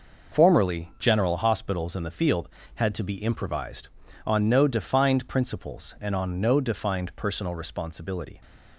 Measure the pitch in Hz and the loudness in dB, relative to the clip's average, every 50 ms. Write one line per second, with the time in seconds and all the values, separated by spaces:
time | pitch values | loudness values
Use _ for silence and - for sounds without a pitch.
0 | - - - - - - - - 160 190 180 120 98 90 87 85 82 - - - | -20 -20 -20 -20 -20 -4 4 6 6 8 8 6 4 2 -2 -6 -8 -10 -10 0
1 | - 120 110 107 98 90 87 87 113 113 110 - - - 95 87 82 85 - 95 | 2 2 4 4 4 2 2 2 2 0 0 0 -2 -4 -4 -4 -4 -4 -4 -4
2 | 82 82 - - 170 156 104 87 80 - - - - - - - 120 107 104 - | -6 -6 -4 -2 0 0 0 0 -2 -8 -18 -20 -20 -20 -4 -2 -2 0 0 -2
3 | 101 90 101 95 101 113 110 - 101 85 82 73 64 57 55 - - - - - | -4 -4 -4 -4 -2 -4 -2 -2 -4 -4 -4 -6 -6 -8 -10 -12 -14 -14 -20 -20
4 | - - - - - - 110 107 104 110 120 135 147 143 120 110 - - - 135 | -20 -20 -20 -8 -2 0 2 2 4 4 6 6 4 4 2 -2 -2 0 0 2
5 | 139 135 131 131 131 - - 131 127 - - - - 73 60 55 - - - - | 2 4 2 0 -2 -2 -2 -2 0 0 -4 -6 -8 -10 -10 -8 -10 -12 -10 -8
6 | 104 104 98 95 95 92 90 90 101 117 131 147 131 120 104 - - 104 95 92 | -4 -2 -2 -2 -2 -2 -2 0 2 2 2 2 2 0 -4 -2 -2 -2 -2 -2
7 | 92 90 - - - 101 - - 101 90 87 82 82 - - - 82 82 82 - | -4 -6 -6 -4 -4 -4 -2 -2 -4 -4 -4 -4 -8 -6 -6 -6 -6 -6 -8 -8
8 | 82 95 95 90 76 - - - - - - - - - - | -6 -6 -6 -6 -6 -8 -12 -20 -20 -20 -20 -20 -20 -20 -20